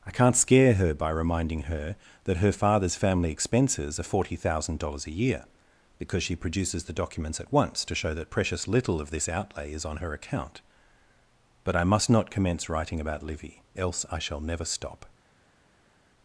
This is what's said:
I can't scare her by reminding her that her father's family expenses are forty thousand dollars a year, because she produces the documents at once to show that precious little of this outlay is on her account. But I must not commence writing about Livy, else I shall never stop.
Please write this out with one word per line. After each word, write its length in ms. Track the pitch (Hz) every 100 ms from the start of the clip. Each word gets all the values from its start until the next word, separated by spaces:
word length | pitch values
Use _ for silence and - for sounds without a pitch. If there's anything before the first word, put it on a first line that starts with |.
I 80 | -
can't 240 | - 123
scare 380 | 117 - 127 131
her 220 | 98 90
by 160 | 76 78
reminding 520 | 80 82 85 80 80
her 320 | 76 78 76 104 - -
that 140 | - 87
her 140 | 101
father's 440 | - 104 104 92
family 360 | - 101 92 85
expenses 680 | 76 - 117 135 - 73 76
are 100 | -
forty 260 | 98 90
thousand 440 | 82 92 80 - 80
dollars 260 | 78 71
a 60 | -
year, 340 | 82 127 76 - _ _ _ _ _
because 240 | - 92
she 120 | -
produces 500 | 87 90 90 90 87
the 80 | -
documents 460 | 85 85 - 78 -
at 140 | -
once 320 | 143 113 -
to 80 | -
show 220 | 82 82
that 160 | 80 78
precious 360 | - 95 85 -
little 320 | 120 123 82
of 120 | 73
this 180 | 78 -
outlay 420 | 82 101 78 73
is 140 | 78
on 120 | 78 76
her 140 | 85
account. 500 | 73 - 139 65 - _ _ _ _ _ _ _ _ _ _ -
But 100 | 87
I 80 |
must 260 | 87 104 -
not 200 | 113 92
commence 400 | - 92 87 -
writing 320 | 80 78 82
about 220 | 76 76
Livy, 400 | 76 76 73 - _ 95
else 300 | 92 - -
I 100 | 80
shall 200 | - 73
never 240 | 80 82
stop. 460 | 82 - 67 - - _ _ _ _ _ _ _ _ _ _ _